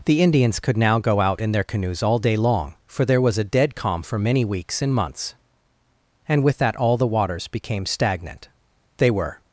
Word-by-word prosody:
The 155 +1 +4
Indians 130 - +4
could 95 - -1
now 110 0 +4
go 105 -2 +1
out 95 0 +1
in 110 -1 -2
their 105 -2 +1
canoes 90 -6 -5
all 110 +3 +2
day 115 -1 +1
long, 115 +2 0
for 135 - -1
there 130 0 +3
was 120 -4 +2
a 110 - 0
dead 130 +6 +1
calm 85 -2 -3
for 110 - -6
many 120 +4 +1
weeks 95 - -4
and 135 -1 0
months. 75 - -3 0.9
And 150 -2 +2
with 140 -2 +2
that 110 - +1
all 120 -1 +2
the 130 - +1
waters 105 -6 -2
became 110 -4 -6
stagnant. 90 - -3 0.5
They 125 - +5
were 95 -9 -4
110 Hz, 210 wpm, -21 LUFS, 100-125 Hz, 0.9 s, They